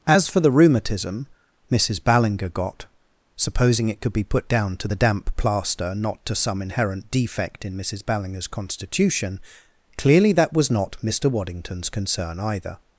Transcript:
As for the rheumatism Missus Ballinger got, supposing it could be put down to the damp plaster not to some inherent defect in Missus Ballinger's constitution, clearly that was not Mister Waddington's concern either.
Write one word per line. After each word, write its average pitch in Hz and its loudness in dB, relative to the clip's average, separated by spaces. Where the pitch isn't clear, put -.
As 151 6
for - 0
the 160 6
rheumatism 120 2
Missus 107 0
Ballinger 110 2
got, 92 -6
supposing 117 2
it 104 -6
could 110 -2
be 107 -2
put - -2
down 101 -2
to - -10
the 107 -2
damp 104 0
plaster 98 0
not 107 -6
to 107 -4
some 98 0
inherent 95 -4
defect 117 -4
in 95 -8
Missus 95 -6
Ballinger's 95 -6
constitution, 101 -4
clearly 185 6
that 160 2
was 156 2
not 101 -2
Mister 110 0
Waddington's 90 -6
concern 90 -4
either. 98 -6